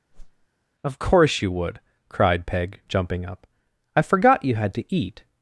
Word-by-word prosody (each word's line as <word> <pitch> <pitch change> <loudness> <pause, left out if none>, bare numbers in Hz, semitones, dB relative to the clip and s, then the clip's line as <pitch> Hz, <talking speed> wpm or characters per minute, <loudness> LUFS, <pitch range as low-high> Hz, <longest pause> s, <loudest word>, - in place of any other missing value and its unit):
"Of 140 -2 -6
course 165 - +4
you 100 - -1
would!" 90 -1 -6 0.3
cried 85 0 +1
Peg, 90 +2 -5
jumping 90 -2 -3
up. 95 -1 -15 0.5
"I 155 - +6
forgot 225 - +5
you 130 -2 +1
had 105 -3 -3
to - - -5
eat." - - -4
100 Hz, 155 wpm, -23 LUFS, 90-145 Hz, 0.5 s, I